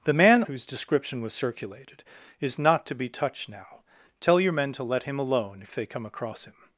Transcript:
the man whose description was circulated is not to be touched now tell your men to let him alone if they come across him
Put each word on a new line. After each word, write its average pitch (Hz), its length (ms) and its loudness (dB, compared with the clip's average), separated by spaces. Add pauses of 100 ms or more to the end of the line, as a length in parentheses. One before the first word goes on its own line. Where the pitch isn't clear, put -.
the 147 100 2
man 214 320 8
whose 135 200 -10
description 131 560 -2
was 110 120 -6
circulated 120 720 -6 (360)
is 139 180 -4
not 156 280 4
to - 80 -6
be 123 160 -6
touched - 400 -6
now 98 300 -18 (400)
tell 175 200 4
your 185 120 2
men 143 220 -2
to 131 100 -8
let 123 200 -2
him 139 160 -6
alone 113 440 -2
if - 120 -18
they 110 120 -4
come 117 180 -10
across 110 400 -10
him - 80 -20 (240)